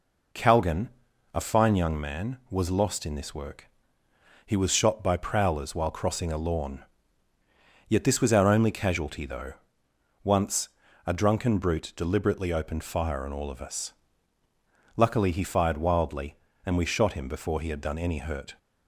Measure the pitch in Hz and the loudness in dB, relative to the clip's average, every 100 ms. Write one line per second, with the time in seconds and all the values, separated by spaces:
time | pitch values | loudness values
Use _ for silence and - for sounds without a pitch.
0 | _ _ _ - 123 117 92 82 123 _ | _ _ _ 2 6 6 6 -2 -4 _
1 | _ _ _ - - 110 110 98 82 78 | _ _ _ -8 0 4 6 4 2 0
2 | 73 73 110 131 _ 95 87 92 101 - | -4 -6 -8 -10 _ -2 0 0 0 -2
3 | 85 73 - 78 69 - - _ _ _ | -8 -8 -10 -10 -12 -14 -20 _ _ _
4 | _ _ _ _ - 101 92 - 110 - | _ _ _ _ -4 -2 0 2 2 2
5 | 95 87 - 110 98 76 67 85 80 - | -2 -2 0 2 2 0 -6 -4 -4 -2
6 | 87 - 85 78 82 82 69 69 - _ | -4 -2 -4 -4 -2 -2 -4 -10 -18 _
7 | _ _ _ _ _ _ _ _ _ 107 | _ _ _ _ _ _ _ _ _ 2
8 | - - 120 107 95 107 113 - 101 82 | 2 2 4 6 6 6 4 0 -2 -2
9 | 71 - 69 64 65 - _ _ _ _ | -4 -8 -10 -8 -12 -16 _ _ _ _
10 | _ _ 95 98 101 - - _ _ _ | _ _ 2 2 2 -4 -6 _ _ _
11 | - 92 104 107 123 101 90 78 - - | -4 2 2 2 2 2 2 -2 -4 -6
12 | 85 101 101 92 92 82 76 80 - 87 | 0 2 0 0 -2 -2 -4 -8 -4 -4
13 | 82 69 69 71 71 65 71 - - _ | -2 -4 -6 -8 -8 -10 -10 -10 -10 _
14 | _ _ _ _ _ _ _ _ _ - | _ _ _ _ _ _ _ _ _ 0
15 | 113 - 95 87 87 95 82 76 85 87 | 2 4 2 0 0 2 2 2 2 2
16 | 78 73 71 _ _ _ - 90 82 - | 0 -4 -12 _ _ _ -4 -2 -2 0
17 | 104 - 67 76 - 78 78 73 73 76 | 0 0 -8 -8 -6 -4 -4 -6 -6 -4
18 | 87 76 73 71 - - _ _ | -4 -4 -6 -10 -10 -20 _ _